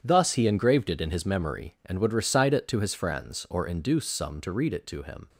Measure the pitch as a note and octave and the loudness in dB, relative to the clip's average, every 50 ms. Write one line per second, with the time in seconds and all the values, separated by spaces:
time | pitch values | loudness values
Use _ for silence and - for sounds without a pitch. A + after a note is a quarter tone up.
0 | - A#2 E3+ F#3 F3 - - - A#2 G#2+ G#2 F#2+ A#2 A#2+ C3+ C#3+ - - E2 D#2 | 2 6 4 4 4 4 2 2 4 4 4 4 4 4 4 4 2 0 -2 -2
1 | D#2+ D#2 F2 E2+ D#2+ F#2+ G2 F#2+ E2 D2+ B1+ - - F2+ _ _ _ - F#2 F#2 | -2 -2 -2 -2 0 0 0 0 0 -2 -4 -6 -10 -14 _ _ _ -6 -2 0
2 | G#2+ A2 A2+ A2+ G#2 - - C3+ C3+ C#3 C#3+ C3 - - - G#2+ G#2 G2 - - | 0 2 2 0 0 2 2 4 4 4 2 0 0 -2 -2 0 0 -2 -4 -4
3 | - F2 D2 C2+ B1 A#1 - - - - - F2+ - - F2 E2+ D#2+ C3 D#3 D#3 | -4 -4 -2 -4 -6 -8 -12 -12 -10 -4 -2 -2 -2 -2 -4 -4 0 0 0 0
4 | - - - - D#2+ D2 D2+ D2+ - F#2 F2 A2 D3+ D#3 G#2+ - _ - E2+ C#2+ | 0 -4 -6 -6 -6 -6 -6 -8 -8 -6 -4 -2 -2 -2 -2 -4 _ -8 -10 -10
5 | C#2 - - - - _ _ | -8 -10 -12 -14 -16 _ _